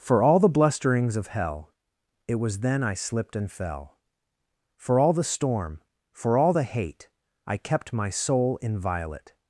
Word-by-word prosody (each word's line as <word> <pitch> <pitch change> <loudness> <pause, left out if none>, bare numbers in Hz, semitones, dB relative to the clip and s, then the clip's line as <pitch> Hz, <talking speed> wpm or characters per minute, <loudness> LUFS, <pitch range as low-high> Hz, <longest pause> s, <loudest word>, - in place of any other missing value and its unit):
For 125 -3 +3
all 155 +6 +8
the 215 - +7
blusterings 130 -6 +2
of 105 -4 -4
Hell, 75 -2 -6 0.6
It 115 - -1
was 110 -3 -3
then 130 +2 0
I 110 -7 -1
slipped 115 +4 -4
and 105 -3 -5
fell; 70 0 -10 0.8
For 125 0 +1
all 155 +6 +6
the 175 0 0
storm, 105 - -3 0.3
for 115 +2 +1
all 165 +5 +5
the 165 -3 +2
hate, 110 - -7 0.4
I 100 - -3
kept 155 +3 -4
my 105 -3 -2
soul 125 +4 +1
inviolate! 90 - -6
115 Hz, 165 wpm, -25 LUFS, 95-135 Hz, 0.8 s, all